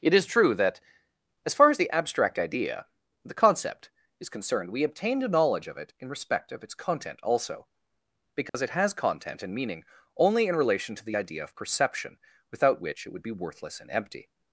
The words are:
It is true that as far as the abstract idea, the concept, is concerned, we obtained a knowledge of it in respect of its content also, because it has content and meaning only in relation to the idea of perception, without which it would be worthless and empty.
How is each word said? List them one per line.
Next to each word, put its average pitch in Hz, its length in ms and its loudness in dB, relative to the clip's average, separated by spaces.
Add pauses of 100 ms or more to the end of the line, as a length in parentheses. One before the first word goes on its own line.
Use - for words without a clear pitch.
It 160 140 6
is 190 100 6
true 170 300 4
that 95 240 2 (640)
as - 80 -2
far 294 160 8
as 294 80 2
the 175 140 0
abstract 151 480 0
idea, 85 480 -4 (360)
the - 120 -14
concept, - 540 2 (300)
is - 100 -12
concerned, 98 400 -4
we 127 140 -2
obtained 226 400 -2
a 262 40 -2
knowledge 160 400 2
of 76 100 -12
it 76 220 -12
in 127 100 -12
respect - 420 -4
of - 120 -10
its - 120 -12
content - 480 -6
also, 110 420 0 (680)
because 135 260 -6
it 127 100 -2
has 196 220 0
content 78 480 -4
and 92 120 -8
meaning 107 300 -6 (320)
only 220 300 4
in 180 100 0
relation 113 400 2
to 107 100 -16
the 107 120 -4
idea 85 260 -4
of - 140 -10
perception, - 640 -2 (340)
without 135 300 2
which 78 260 -8
it - 60 -14
would 90 100 -12
be 113 80 -8
worthless 87 480 -10
and 65 120 -18
empty. - 380 -6 (240)